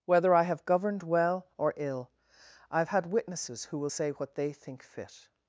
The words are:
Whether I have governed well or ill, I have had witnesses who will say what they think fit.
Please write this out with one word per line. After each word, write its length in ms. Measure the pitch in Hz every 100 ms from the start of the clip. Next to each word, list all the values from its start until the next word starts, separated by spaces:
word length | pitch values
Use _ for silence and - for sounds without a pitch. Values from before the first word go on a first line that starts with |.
Whether 280 | - 175 180
I 100 | 175
have 220 | 175 160
governed 380 | - 180 208 202
well 440 | 165 170 170 185 - -
or 160 | 151 156
ill, 320 | 147 131 123 _ _ _ - - _
I 80 | 160
have 100 | 165
had 200 | 202 175
witnesses 580 | 220 - 175 - 117
who 140 | - 151
will 100 |
say 260 | 143 - 151
what 240 | 139 135
they 160 | - 147
think 320 | 143 - 127
fit. 460 | - - 101 - - _